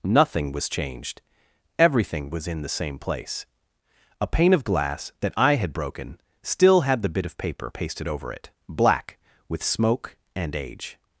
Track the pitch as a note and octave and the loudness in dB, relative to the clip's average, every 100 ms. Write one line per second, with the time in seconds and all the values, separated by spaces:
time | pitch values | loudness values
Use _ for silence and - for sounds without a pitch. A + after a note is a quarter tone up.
0 | F#2 A#2+ D#3 - D2 C#2 - - C#2+ B1+ | 4 4 4 2 -2 -4 -6 -4 -6 -6
1 | - - _ _ _ _ _ - E3 C3 | -12 -14 _ _ _ _ _ 2 4 4
2 | G2+ D#2 C#2 E2 D#2+ D#2+ C#2+ - D#2+ C#2 | 0 -4 -4 -6 -4 -6 -6 -4 -6 -6
3 | - C2+ - - - _ _ _ _ _ | -4 -6 -6 -12 -12 _ _ _ _ _
4 | _ _ G2+ - F3 F3+ A2 E2 C#2+ D2 | _ _ -2 4 4 4 2 0 0 -6
5 | - _ G2 - C3 C#3+ F2+ D2 C#2+ C#2 | -12 _ -4 2 2 2 0 -4 -6 -8
6 | C2 - _ _ - - F#3 F#3 C3+ B2+ | -12 -14 _ _ -10 4 6 6 4 0
7 | G2+ E2+ F2 - F2 D2 A#1 - D#2+ - | 0 -2 -4 -4 -6 -6 -10 -6 -6 -6
8 | D#2 D2 C2 - - _ - D#2 A#2 D#2 | -6 -6 -6 -10 -16 _ -12 2 4 4
9 | - - _ _ _ E2 - - A2+ B2+ | -2 -20 _ _ _ -6 -4 0 2 0
10 | - _ _ - D#2+ D2 C2 G#1 - - | -6 _ _ -6 -4 -6 -8 -12 -14 -16
11 | _ _ | _ _